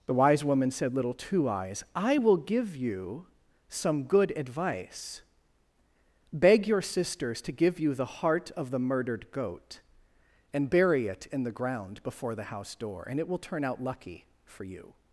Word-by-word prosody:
The - - -1
wise 145 +3 +6
woman 135 -2 +3
said, 130 -1 -2
"Little 125 -2 -1
Two 140 +5 0
Eyes, 100 -2 -4
I 270 +7 +3
will 225 -9 +6
give 210 0 -2
you 115 -8 -6 0.4
some 150 -3 -1
good 195 +7 +5
advice; 125 -10 -6 1.1
beg 200 +7 +7
your 210 -3 +3
sisters 180 -11 -3
to - - -6
give 175 +1 +2
you 155 -2 +1
the 135 0 -2
heart 160 +5 -1
of 150 -7 -7
the 135 - -1
murdered 125 -4 -2
goat, - - -8 0.7
and 140 -1 0
bury 175 - +5
it 95 - -9
in 135 -2 -2
the 120 - -4
ground 120 -4 -6
before 120 -4 -6
the 110 -1 -8
house 100 -1 -10
door, 100 -7 -9
and 135 +4 -3
it 160 - -2
will 180 0 -2
turn 165 -3 -6
out 125 -1 -3
lucky 110 -10 -9 0.2
for - - -15
you." 95 -2 -15
135 Hz, 175 wpm, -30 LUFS, 120-170 Hz, 1.1 s, beg